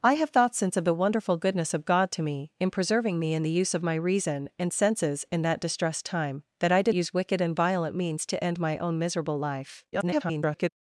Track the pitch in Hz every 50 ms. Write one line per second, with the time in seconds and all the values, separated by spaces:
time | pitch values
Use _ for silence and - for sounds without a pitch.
0 | - 240 277 311 320 294 - 254 240 247 - - 208 185 - 196 165 175 170 165
1 | 185 208 214 226 - - 175 165 - 190 196 180 160 - - 156 151 - 180 180
2 | 190 185 - - 160 151 147 139 143 - _ _ 185 185 - 196 180 - 214 233
3 | 233 220 175 165 165 156 160 160 156 156 165 175 185 - - 170 175 170 160 160
4 | 165 180 190 202 190 165 147 139 143 - _ - 180 175 - - 208 208 226 -
5 | 175 147 143 143 - _ - 170 160 165 160 - - 160 - - 175 165 156 -
6 | - - - 170 156 143 135 143 - _ _ _ - 175 180 190 196 233 202 180
7 | 170 - - 180 185 - 196 175 180 170 165 165 170 180 190 180 165 151 - 180
8 | 180 170 156 156 - - - - - 175 170 170 170 156 156 - 170 175 165 160
9 | 165 175 - 175 151 160 151 143 147 147 139 135 139 - - - _ _ - 190
10 | 185 175 311 294 - 170 156 151 156 151 151 - 185 170 _ _